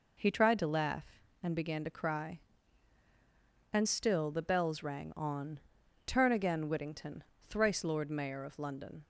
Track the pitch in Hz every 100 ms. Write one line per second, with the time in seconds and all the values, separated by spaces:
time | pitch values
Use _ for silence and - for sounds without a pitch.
0 | _ _ 202 - 220 226 156 156 151 143
1 | - - - _ 175 165 160 156 156 -
2 | 160 151 160 170 _ _ _ _ _ _
3 | _ _ _ _ _ _ _ 208 214 -
4 | 226 175 151 156 160 185 165 156 151 143
5 | 156 - 151 143 143 147 - _ _ _
6 | - 254 254 226 185 160 151 156 143 151
7 | 147 143 - _ - 208 214 - 165 156
8 | 147 151 139 135 139 - 143 135 98 156